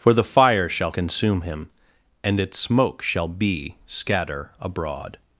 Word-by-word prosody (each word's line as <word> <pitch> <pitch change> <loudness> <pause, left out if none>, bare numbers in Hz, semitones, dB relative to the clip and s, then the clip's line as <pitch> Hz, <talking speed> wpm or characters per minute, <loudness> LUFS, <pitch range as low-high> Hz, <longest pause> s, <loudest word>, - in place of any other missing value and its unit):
For 120 0 +7
the 115 - +5
fire 110 -4 +5
shall 85 0 -2
consume 90 +3 0
him, 80 -3 -9 0.5
and 100 0 +1
its 95 -1 -2
smoke 125 +2 +2
shall 85 -2 -1
be 90 -5 -3
scatter - - -1
abroad." - - -7
95 Hz, 145 wpm, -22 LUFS, 85-110 Hz, 0.5 s, For